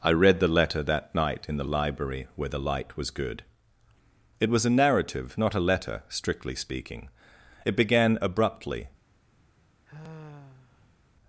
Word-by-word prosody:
I 80 - +4
read 90 +2 +7
the 90 - +4
letter 80 -2 +3
that 70 - -2
night - - -1
in 75 - -4
the 70 -1 -4
library 70 -3 -3
where - - -5
the 75 - -5
light 70 -1 -5
was - - -4
good. - - -7 1.0
It 110 - +2
was 115 0 +3
a - - +3
narrative, 120 - +3
not 110 -1 +1
a 105 - 0
letter, 90 +1 0
strictly 65 - -4
speaking. 65 -1 -8 0.6
It - - 0
began 115 -1 +5
abruptly. 100 +2 -2
85 Hz, 140 wpm, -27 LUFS, 70-110 Hz, 1.0 s, read